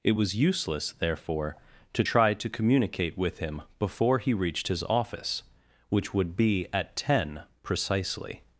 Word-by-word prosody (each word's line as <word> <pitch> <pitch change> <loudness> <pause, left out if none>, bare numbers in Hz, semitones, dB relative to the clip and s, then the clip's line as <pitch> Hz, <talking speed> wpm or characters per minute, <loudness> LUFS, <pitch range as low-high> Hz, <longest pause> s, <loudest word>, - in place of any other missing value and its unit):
It 110 - +5
was 105 -3 +1
useless, 125 - +1
therefore, 80 -2 -3 0.3
to - - +2
try 110 -3 +5
to 110 +3 -5
communicate 110 - +2
with 90 -2 -2
him 75 -1 -5 0.2
before 115 +5 +2
he 120 +3 +1
reached 90 -7 -1
his 85 -3 -1
office, 115 +3 -1 0.4
which 100 -1 0
would 90 -3 0
be 100 -5 +2
at - - -2
ten 75 -1 0 0.2
precisely. 95 -1 -2
95 Hz, 145 wpm, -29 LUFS, 85-110 Hz, 0.4 s, It